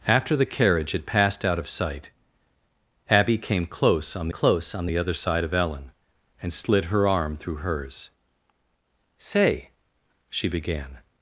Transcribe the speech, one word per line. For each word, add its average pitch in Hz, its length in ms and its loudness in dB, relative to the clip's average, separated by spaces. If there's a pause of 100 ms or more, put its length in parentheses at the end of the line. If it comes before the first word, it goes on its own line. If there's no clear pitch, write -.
After 131 280 2
the 131 120 2
carriage 85 460 0
had 85 120 -4
passed 101 400 2
out 87 140 0
of 80 100 -8
sight 73 400 -6 (1000)
Abby 107 280 6
came 92 300 -2
close 92 480 2
on 82 140 -4
close 92 460 0
on 90 140 -4
the 85 120 0
other 85 140 0
side 82 320 0
of 80 100 -4
Ellen 78 380 -2 (500)
and 90 100 -4
slid 98 340 0
her 101 200 2
arm 82 300 0
through 78 200 -8
hers. 73 540 -6 (1080)
"Say!" 139 520 2 (600)
she - 180 -2
began. 76 500 -4 (240)